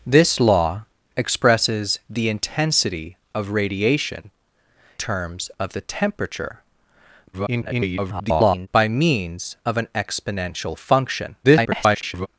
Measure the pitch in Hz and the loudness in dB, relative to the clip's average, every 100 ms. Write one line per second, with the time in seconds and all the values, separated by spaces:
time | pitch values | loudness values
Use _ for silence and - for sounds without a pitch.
0 | - 139 170 - 117 92 82 98 110 _ | 6 6 6 4 4 4 2 -2 -12 _
1 | _ - - - 123 113 - 107 101 - | _ -6 -4 2 4 4 2 -2 -4 -6
2 | _ 117 113 107 - - 156 151 107 85 | _ -4 -2 -2 -4 -2 0 0 -2 -4
3 | 80 - _ 107 101 104 101 98 107 147 | -10 -16 _ -6 -2 -2 0 0 2 2
4 | - - - _ _ _ _ _ _ - | -2 -10 -16 _ _ _ _ _ _ -12
5 | - 95 87 87 - - 95 101 - - | -6 -4 -6 -8 -12 -8 -6 -6 -10 -2
6 | 208 - 95 - 78 - _ _ _ _ | -2 -2 -8 -6 -10 -12 _ _ _ _
7 | _ - _ 92 101 120 - 123 98 92 | _ -20 _ -6 -2 -2 -2 -2 -2 -2
8 | 98 101 98 80 107 90 95 113 107 117 | -4 -6 -2 2 2 2 0 0 2 2
9 | 165 120 87 87 - - - 113 110 104 | 2 0 -4 -8 -12 -6 -4 -4 -4 -6
10 | - - - 101 90 82 90 78 - 131 | -6 -6 -6 -6 -6 -6 -8 -8 2 2
11 | 131 - 78 - 127 156 117 113 107 104 | 2 -6 -8 0 6 6 4 2 4 2
12 | - 90 92 | -2 -6 -8